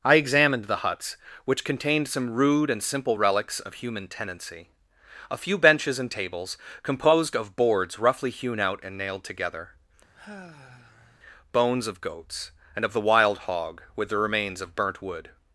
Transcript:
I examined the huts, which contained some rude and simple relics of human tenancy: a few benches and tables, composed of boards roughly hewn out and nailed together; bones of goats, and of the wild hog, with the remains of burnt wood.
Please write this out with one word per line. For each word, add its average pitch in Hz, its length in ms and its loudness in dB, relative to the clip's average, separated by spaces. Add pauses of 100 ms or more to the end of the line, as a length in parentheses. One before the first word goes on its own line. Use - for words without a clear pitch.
I 139 120 8
examined 139 500 4
the 101 160 -2
huts, - 340 -4 (300)
which 131 180 0
contained 147 440 -2
some 127 240 -4
rude 143 400 2
and 110 100 -2
simple 120 380 -2
relics 101 420 2
of - 160 -14
human 107 320 -8
tenancy: 90 640 -12 (600)
a - 80 -6
few 185 220 -4
benches 151 400 6
and 127 100 -4
tables, 92 480 -8 (260)
composed 127 520 2
of 107 220 -4
boards 104 420 2
roughly 123 320 2
hewn 117 300 -6
out 98 240 -2
and 95 120 -12
nailed 95 280 -8
together; 87 460 -8 (1800)
bones 120 340 2
of 98 140 -10
goats, - 500 -10 (240)
and 107 80 -2
of 107 80 -2
the 113 80 -2
wild 104 480 4
hog, 85 340 -6 (140)
with 104 140 -4
the 107 80 -2
remains 104 420 -2
of 90 160 -10
burnt 98 260 -2
wood. 87 280 -10 (240)